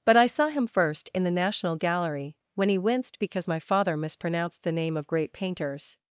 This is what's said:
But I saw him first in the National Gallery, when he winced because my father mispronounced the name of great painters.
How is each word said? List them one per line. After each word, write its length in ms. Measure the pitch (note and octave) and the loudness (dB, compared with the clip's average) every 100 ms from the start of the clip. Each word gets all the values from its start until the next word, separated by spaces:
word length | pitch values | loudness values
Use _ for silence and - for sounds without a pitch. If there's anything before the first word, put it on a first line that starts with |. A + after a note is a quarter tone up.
But 140 | - A#3 | 6 6
I 100 | A#3+ | 6
saw 200 | - D4+ | 2 0
him 200 | D4 | 0
first 460 | A#3 - E3 D3+ - | 0 2 2 0 -6
in 100 | F#3 | -2
the 80 | F3+ | 0
National 440 | F3 F#3 - F3 D#3+ | 0 0 -2 -4 -2
Gallery, 600 | F3 F3 E3+ C#3+ C#3 - _ | 0 0 -2 -4 -8 -14 _
when 160 | - G3 | -2 2
he 80 | F#3+ | 2
winced 420 | G3 B3+ - - | 2 0 -4 -6
because 280 | G3+ F#3+ F3 | -4 -4 -2
my 120 | D#3+ | -4
father 380 | - G3 F#3 D3+ | 0 2 2 0
mispronounced 640 | D#3 - F3 E3+ E3+ - | -4 -4 -4 -2 -4 -4
the 80 | F3 | -4
name 240 | E3 D#3+ D#3+ | -2 -2 -4
of 140 | D3 | -2
great 260 | E3 D#3 | -2 -2
painters. 640 | - F#3 F3+ D3 C#3 - - _ | -4 -6 -4 -6 -6 -10 -14 _